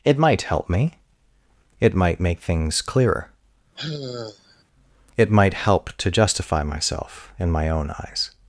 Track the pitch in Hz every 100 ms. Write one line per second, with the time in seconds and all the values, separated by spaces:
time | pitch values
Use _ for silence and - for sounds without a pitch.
0 | 139 143 160 95 - 82 - 87 156 -
1 | _ _ _ _ _ _ _ _ 117 95
2 | 87 82 87 85 - 82 78 - - 131
3 | 123 - - _ _ _ _ - 151 147
4 | 131 120 110 101 _ _ _ _ _ _
5 | _ - 107 107 98 90 - 92 - -
6 | 95 98 104 - - 78 73 73 - -
7 | - - - - 87 82 78 80 73 -
8 | - - - _